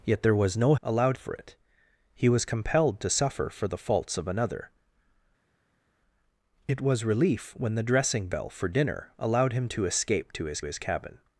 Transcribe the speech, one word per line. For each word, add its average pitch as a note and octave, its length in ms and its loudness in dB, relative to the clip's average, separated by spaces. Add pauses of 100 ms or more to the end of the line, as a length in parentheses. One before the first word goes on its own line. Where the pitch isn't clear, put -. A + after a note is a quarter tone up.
Yet A2 180 0
there A2 120 6
was G2+ 220 2
no B2 260 6
allowed B2 340 0
for - 160 -8
it. - 220 -14 (600)
He B2 140 4
was A#2+ 160 4
compelled A#2 560 0
to F#2+ 80 -2
suffer - 400 -2
for - 180 -4
the F2 100 -4
faults - 400 -2
of E2 100 -6
another. G2+ 440 -4 (2000)
It C3+ 140 -2
was C3 240 0
relief A2+ 520 2
when A2 180 -2
the A2+ 80 -2
dressing A#2+ 440 2
bell - 220 -6
for - 180 -4
dinner A#2+ 520 -2
allowed A#2+ 340 2
him B2 160 -2
to G#2 160 -2
escape - 480 -2
to E2 120 -6
his D2 180 -6
his D2 160 -8
cabin. D#2+ 420 -6 (200)